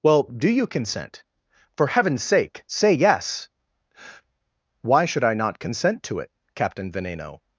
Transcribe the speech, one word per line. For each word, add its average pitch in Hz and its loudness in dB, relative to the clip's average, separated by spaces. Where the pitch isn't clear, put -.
Well, 151 6
do 123 -2
you 240 2
consent? - -8
For 147 4
heaven's 170 0
sake, - 0
say 214 2
yes!" 165 0
"Why 139 4
should 151 -2
I 113 2
not 107 -2
consent 175 -2
to 95 -8
it, 67 -10
Captain 95 -4
Veneno?" 85 -10